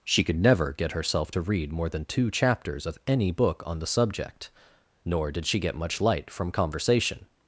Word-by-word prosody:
She - - +4
could 85 -1 -1
never 85 - +5
get - - -3
herself 75 - -1
to 90 - -2
read 85 -5 -2
more 80 0 -2
than 75 -1 -6
two 120 +5 0
chapters 100 - 0
of 80 - -7
any 125 -9 +2
book 85 - +1
on 85 0 -6
the 80 - -7
subject, 120 -4 -1 0.5
nor 80 -4 -1
did 80 +2 -6
she - - +2
get - - -2
much - - -4
light - - +1
from 90 - -5
conversation. 95 +7 +1
85 Hz, 200 wpm, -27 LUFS, 80-105 Hz, 0.5 s, never